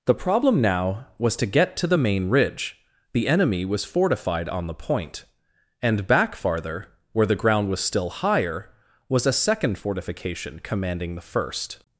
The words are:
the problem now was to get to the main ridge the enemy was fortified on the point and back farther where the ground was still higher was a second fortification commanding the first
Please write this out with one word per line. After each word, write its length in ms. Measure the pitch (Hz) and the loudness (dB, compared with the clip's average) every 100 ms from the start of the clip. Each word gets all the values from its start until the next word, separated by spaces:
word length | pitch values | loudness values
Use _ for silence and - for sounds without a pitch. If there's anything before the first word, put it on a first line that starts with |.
the 100 | - | 2
problem 460 | 117 180 214 269 196 | 0 2 2 4 4
now 460 | 110 90 92 104 131 - | 2 2 0 -4 -10 -2
was 160 | 117 - | -2 0
to 80 | |
get 320 | 104 123 - - | 0 2 2 0
to 100 | 170 | 0
the 100 | |
main 340 | 175 117 98 92 | 2 4 2 2
ridge 520 | 131 92 - - - _ _ _ | 2 2 -2 -12 -12 _ _ _
the 160 | 120 117 | -2 2
enemy 380 | 170 160 90 | 2 2 2
was 180 | 92 101 | 0 -2
fortified 640 | - 175 185 123 - 85 85 | -2 0 2 2 0 -2 -2
on 200 | 90 82 | -4 -6
the 60 | |
point 520 | 82 - 131 80 - - _ _ _ _ _ | -8 -4 -4 -4 -12 -18 _ _ _ _ _
and 240 | 120 107 92 | 0 0 2
back 300 | 135 220 - | 2 2 -2
farther 540 | 92 82 80 82 - _ _ | -2 -2 -4 -8 -10 _ _
where 140 | 110 104 | 0 2
the 80 | |
ground 340 | 101 113 107 101 | 4 2 2 0
was 160 | 95 | -2
still 260 | - 104 90 | -2 -2 -2
higher 600 | - 196 196 90 82 - _ _ _ _ | -2 0 0 0 -6 -10 _ _ _ _
was 180 | 131 135 | 2 2
a 60 | |
second 460 | 123 - 214 139 95 | 2 0 0 0 -2
fortification 840 | 104 95 87 85 92 87 - 76 | -4 -4 -6 -6 -6 -6 -10 -12
commanding 560 | - 104 92 87 85 | -6 -2 -2 -2 -4
the 80 | 85 | -8
first 600 | - 117 82 - - - _ | -4 -4 -4 -8 -10 -14 _